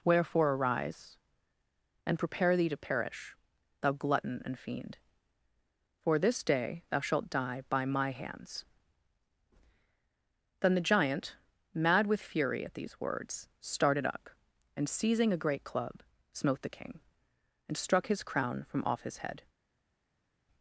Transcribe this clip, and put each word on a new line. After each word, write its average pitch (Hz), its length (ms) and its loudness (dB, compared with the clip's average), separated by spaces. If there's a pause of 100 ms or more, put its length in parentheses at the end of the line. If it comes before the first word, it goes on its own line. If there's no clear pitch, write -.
Wherefore 170 500 4
arise, 135 640 -2 (880)
and 170 100 0
prepare 180 400 2
thee 170 120 2
to 151 80 -4
perish, - 580 -4 (460)
thou 143 100 2
glutton 139 520 -2
and 135 140 -6
fiend, - 400 -10 (1040)
for 160 160 2
this 196 260 2
day 135 460 0
thou 139 120 0
shalt - 280 -2
die 127 400 -4
by 131 160 0
my 135 260 0
hands." - 540 -12 (2000)
Then 185 140 6
the 180 60 4
giant, 165 560 2 (360)
mad 170 320 4
with 208 160 0
fury 127 420 -2
at - 120 -10
these - 260 -10
words, - 480 -6 (140)
started 143 440 2
up, - 240 -6 (460)
and 147 140 -2
seizing 226 420 2
a 180 60 2
great 151 260 -2
club, - 400 -6 (300)
smote 139 300 0
the - 60 -6
king, - 300 -12 (720)
and 156 80 -4
struck - 300 2
his 202 160 -2
crown 131 400 -2
from 139 200 -6
off - 200 -2
his 123 140 -8
head. - 260 -10 (1160)